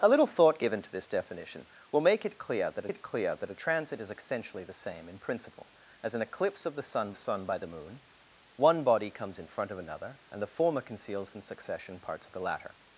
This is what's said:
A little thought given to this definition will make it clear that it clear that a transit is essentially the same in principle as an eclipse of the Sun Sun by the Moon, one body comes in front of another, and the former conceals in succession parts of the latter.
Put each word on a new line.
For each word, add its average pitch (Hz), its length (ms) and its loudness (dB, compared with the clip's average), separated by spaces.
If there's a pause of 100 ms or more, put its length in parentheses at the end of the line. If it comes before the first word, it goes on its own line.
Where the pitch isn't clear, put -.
A 208 60 10
little 285 160 10
thought 160 320 8
given 104 240 2
to - 100 -14
this 95 160 -6
definition 85 600 -4 (240)
will 147 100 4
make 202 240 4
it - 140 -6
clear 95 320 0
that 98 180 -6
it - 140 -8
clear 95 320 0
that 98 160 -6
a - 20 -8
transit 156 460 -2
is 101 100 -8
essentially 104 540 -8
the 92 80 -14
same 82 360 -10
in 92 120 -14
principle - 480 -8 (340)
as 117 140 -4
an 113 60 -2
eclipse 190 440 -4
of 151 80 -4
the 143 80 -6
Sun 104 320 -2
Sun 98 320 -4
by 92 120 -2
the 87 120 -8
Moon, 85 320 -12 (560)
one 156 260 6
body 107 260 4
comes 98 300 -10
in 85 80 -12
front 101 240 -4
of 95 80 -8
another, 90 400 -10 (100)
and 104 140 -6
the 101 40 -2
former 160 340 0
conceals 101 560 -8
in 101 40 -10
succession 90 600 -10
parts - 260 -8
of - 60 -20
the 92 80 -8
latter. 85 340 -6 (220)